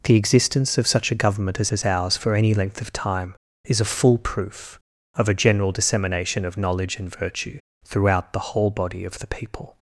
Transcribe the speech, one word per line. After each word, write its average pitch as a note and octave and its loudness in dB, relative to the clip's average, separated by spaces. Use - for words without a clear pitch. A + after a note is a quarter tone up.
The A#2+ 6
existence C3 4
of A#2+ 0
such - 0
a A#2+ 0
government G2+ 0
as G#2+ 0
as G#2+ -2
ours F#2 0
for G#2+ 0
any A2 4
length F#2+ -2
of - -10
time F#2 -4
is - 0
a G#2+ 2
full A#2+ 4
proof - -8
of G#2+ 2
a G#2 4
general G2+ 4
dissemination F#2 -2
of F2+ -6
knowledge F#2 -2
and F#2 -8
virtue - -8
throughout G2 0
the - -4
whole G#2 0
body F#2 -6
of - -10
the - -10
people. - -10